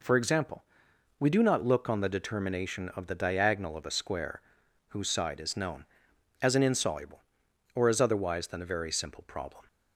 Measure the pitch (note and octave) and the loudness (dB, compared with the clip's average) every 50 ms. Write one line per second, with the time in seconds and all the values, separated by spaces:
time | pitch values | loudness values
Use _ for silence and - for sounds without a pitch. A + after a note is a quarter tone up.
0 | - - B2+ B2 A#2+ - D#3 D#3+ C#3+ - - - _ _ _ _ _ _ _ _ | 4 4 4 4 4 2 0 0 0 -2 -10 -16 _ _ _ _ _ _ _ _
1 | _ _ _ _ C#3+ D3 D3+ G#3+ A#3 G#3+ E3+ B2+ - A#2+ B2+ B2 - - A2+ G#2 | _ _ _ _ 2 4 6 6 6 6 4 4 4 4 4 4 4 0 0 0
2 | G2 F#2+ F#2+ G2 - - A2 G#2 G2 F#2+ F#2 F2+ F#2+ F#2 - - F#2 F2+ - G2 | 0 0 0 -2 -4 -4 -4 -2 -2 -2 -2 -2 -4 -6 -6 -8 -8 -8 -8 -10
3 | F#2 - F#2 F2 G2 F2+ F#2 F#2+ G2+ G#2+ G#2+ G2 F#2+ E2 D#2 D#2+ - - - - | -8 -8 -4 -2 0 0 2 4 4 4 4 2 -4 -8 -8 -8 -8 -6 -6 -6
4 | - - G2+ F2 D2+ C#2 - - _ _ _ _ _ _ _ _ _ _ - G#2 | -4 -4 -4 -4 -4 -6 -8 -12 _ _ _ _ _ _ _ _ _ _ -8 -6
5 | G2 - - - F2 D#2+ C#2+ D2 D#2 D#2+ - G2+ G2 F2+ D#2 C2+ D2 _ _ _ | -4 -2 -2 -2 -2 -4 -6 -6 -8 -6 -4 -4 -4 -6 -6 -10 -16 _ _ _
6 | _ _ _ _ _ _ _ _ - C3 B2+ C3+ C3+ C3 B2+ - - G2+ D2+ D2 | _ _ _ _ _ _ _ _ 0 2 4 4 4 2 2 0 -2 -2 -2 -4
7 | D2 D2 C#2+ - _ _ _ _ _ _ _ _ _ _ _ B2 A#2+ A#2 A2+ A2 | -10 -14 -18 -20 _ _ _ _ _ _ _ _ _ _ _ 2 2 4 4 4
8 | B2+ A2+ A2 G2+ F#2+ F2 E2+ F2 E2+ - - E2+ F2 F2 F2+ E2+ E2 D#2+ - - | 4 2 2 0 0 -2 -2 -4 -6 -8 -8 -10 -6 -4 -4 -4 -4 -4 -4 -4
9 | - D2+ - - - - - D2+ C2+ C#2 - - - _ _ _ _ _ _ | -4 -6 -12 -18 -20 -12 -10 -10 -10 -10 -12 -20 -20 _ _ _ _ _ _